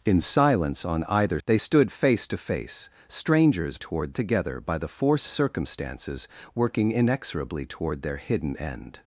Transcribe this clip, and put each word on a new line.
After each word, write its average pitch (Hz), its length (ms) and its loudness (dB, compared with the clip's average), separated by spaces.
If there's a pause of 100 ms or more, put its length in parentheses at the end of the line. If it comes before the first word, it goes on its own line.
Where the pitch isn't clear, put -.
In 95 160 6
silence 101 640 2
on 82 200 -2
either 98 420 0
they 113 120 4
stood 135 380 4
face 127 340 2
to 113 120 -4
face; - 500 -8 (180)
strangers 127 680 2
toward 78 380 -4
together 90 460 -2
by 82 180 -2
the 78 100 -4
force 143 420 0
circumstances, 69 1000 -4 (260)
working 113 380 0
inexorably 110 760 -2
toward 76 380 -6
their 71 140 -4
hidden 73 400 -2
end. 62 420 -8 (200)